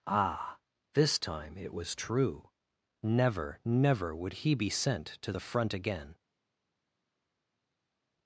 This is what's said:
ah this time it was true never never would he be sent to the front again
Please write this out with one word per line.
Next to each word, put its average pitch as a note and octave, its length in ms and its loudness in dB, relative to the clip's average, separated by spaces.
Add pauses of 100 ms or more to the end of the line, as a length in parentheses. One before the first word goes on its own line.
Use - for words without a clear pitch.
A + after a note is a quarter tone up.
ah F#2+ 500 0 (360)
this D3 260 4
time D#2 380 -6
it F2+ 180 -10
was E2 220 -6
true A2 540 -2 (540)
never A2 640 2
never A#2 500 4
would F2+ 320 -4
he D3+ 80 4
be G#2+ 140 0
sent - 520 -4
to G2+ 120 -6
the F#2 80 -4
front A2+ 340 0
again F2+ 440 -6 (2000)